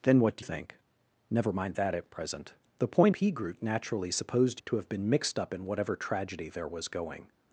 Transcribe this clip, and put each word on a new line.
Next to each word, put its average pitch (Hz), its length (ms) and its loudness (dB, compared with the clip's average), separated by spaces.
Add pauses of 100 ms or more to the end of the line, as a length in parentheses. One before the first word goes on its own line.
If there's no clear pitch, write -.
"Then 131 160 8
what 113 160 6
do - 100 -14
think?" - 380 -8 (520)
"Never 113 220 2
mind 95 240 -4
that 98 200 0
at 85 160 -6
present. 78 420 -10 (260)
The 127 80 2
point 196 280 6
P. 196 220 2
Groot 101 300 -6
naturally 110 500 -2
supposed 123 560 2
to - 100 -2
have 101 120 -6
been 101 220 -2
mixed 143 300 0
up 92 140 -4
in 92 120 -8
whatever 101 300 -2
tragedy 92 520 -6
there 82 200 -8
was 82 200 -8
going. 82 400 -8 (240)